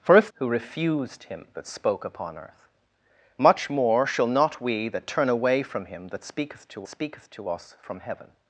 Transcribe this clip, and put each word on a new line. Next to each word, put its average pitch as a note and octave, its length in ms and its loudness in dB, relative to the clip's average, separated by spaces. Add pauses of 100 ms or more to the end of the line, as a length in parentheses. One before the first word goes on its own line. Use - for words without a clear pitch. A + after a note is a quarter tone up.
For F3+ 160 8
if A3 160 6
who B2+ 140 -4
refused C#3+ 760 -2
him - 300 -12
that D#2+ 120 -12
spoke - 380 -4
upon E2+ 340 -10
earth, - 300 -20 (720)
much - 320 6
more B2+ 360 2
shall B2 220 0
not C#3 320 2
we A2+ 300 -2
that F#2 180 -8
turn C#3 220 0
away B2+ 320 2
from G2+ 240 -8
him F2+ 240 -14
that G2 140 -10
speaketh - 460 -10
to G2 180 -14
speaketh - 440 -12
to G2+ 180 -10
us - 320 -8
from F#2 200 -12
heaven. - 280 -12 (220)